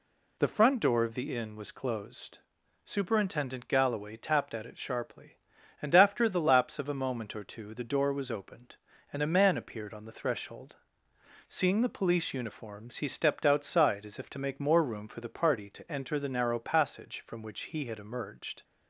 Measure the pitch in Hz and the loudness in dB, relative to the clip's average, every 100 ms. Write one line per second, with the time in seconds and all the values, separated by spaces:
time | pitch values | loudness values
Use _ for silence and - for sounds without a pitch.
0 | _ _ _ _ 143 - 233 269 143 120 | _ _ _ _ -2 6 4 6 4 4
1 | 113 113 143 123 110 107 101 - 131 110 | 2 -2 -4 -4 -6 -8 -10 -6 -4 -4
2 | 107 123 - - _ _ _ _ - - | -6 -12 -14 -16 _ _ _ _ -4 -2
3 | 190 220 196 156 135 127 - 135 135 110 | 0 0 0 -2 -2 -6 2 4 4 0
4 | 104 113 - 151 - 113 107 - - 123 | -6 -10 0 0 0 -8 -8 -12 -4 -4
5 | 117 - - _ _ _ - _ 143 170 | -4 -12 -20 _ _ _ -20 _ 6 8
6 | 196 - 226 180 151 127 123 - 135 139 | 8 6 0 2 6 4 4 -4 -4 -2
7 | 131 120 107 110 101 - 104 110 117 139 | -2 -4 -6 -8 -10 -10 -10 -10 -2 0
8 | 139 143 127 107 - 113 123 - _ _ | 0 0 -4 -6 -8 -20 -20 -20 _ _
9 | _ 143 151 180 196 139 101 113 107 107 | _ -4 0 4 4 2 -6 -10 -8 -10
10 | 107 - 135 117 - 117 135 - _ _ | -14 -4 -2 -2 -6 -12 -16 -20 _ _
11 | _ _ _ - _ - 185 202 240 - | _ _ _ -20 _ 0 2 2 0 0
12 | 180 175 - 135 117 - 107 104 117 - | 2 2 0 -4 -6 -8 -12 -12 -10 -6
13 | 147 - 156 - 147 147 - 175 139 101 | -4 2 0 4 4 4 2 4 4 2
14 | 104 - - 139 139 139 143 165 143 104 | -6 -10 -10 -4 -4 -2 2 4 2 -4
15 | 107 - 117 - 165 120 101 - - 143 | -8 -10 -10 0 0 0 -4 -14 -8 -6
16 | 131 147 139 127 120 120 - 160 143 - | -4 -4 -2 -2 0 -2 0 2 2 -4
17 | 101 - - 117 110 - - 156 123 107 | -12 -14 -10 -10 -8 -8 -8 -6 -6 -8
18 | 104 123 104 - - - _ _ | -6 -6 -6 -8 -10 -10 _ _